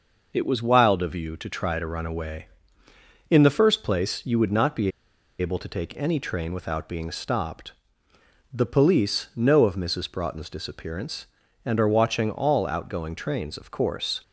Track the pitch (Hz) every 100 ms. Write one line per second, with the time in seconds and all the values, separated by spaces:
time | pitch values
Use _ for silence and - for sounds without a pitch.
0 | _ _ _ 127 - 120 117 123 117 95
1 | 87 85 80 80 101 - 90 80 80 82
2 | 82 82 80 78 - _ _ _ _ -
3 | _ _ _ 156 143 - - - - 92
4 | 92 - 131 117 104 104 139 131 98 -
5 | _ _ _ - 87 90 - 98 85 -
6 | 143 156 - 90 82 90 - 80 - 85
7 | 82 - - 120 82 - - _ _ _
8 | _ _ _ _ _ 117 117 139 147 170
9 | 101 - - 117 120 151 110 92 85 90
10 | - - 85 80 - 87 - 73 82 82
11 | 143 - - _ _ _ - 113 107 110
12 | 113 - 110 - 143 135 87 82 - 87
13 | 80 82 - 139 76 - - - 110 80
14 | - - _